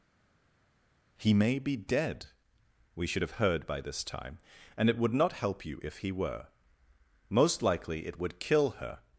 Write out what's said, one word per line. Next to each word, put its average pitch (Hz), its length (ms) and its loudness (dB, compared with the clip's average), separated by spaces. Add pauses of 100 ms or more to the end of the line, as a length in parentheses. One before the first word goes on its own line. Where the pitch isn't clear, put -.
(1200)
"He 107 140 6
may 110 260 4
be 139 180 -2
dead." 123 500 -2 (680)
"We 85 120 -2
should 87 160 -2
have - 180 -4
heard 87 260 2
by 71 160 -6
this 71 220 -8
time; - 360 -12 (380)
and 113 120 4
it 117 80 2
would 113 160 2
not 156 280 0
help 101 240 -4
you 76 160 -8
if - 180 -8
he 95 120 -4
were. 76 360 -4 (840)
Most 131 340 4
likely 85 420 0
it 82 140 -8
would 87 220 -4
kill 147 300 2
her." - 280 -10 (200)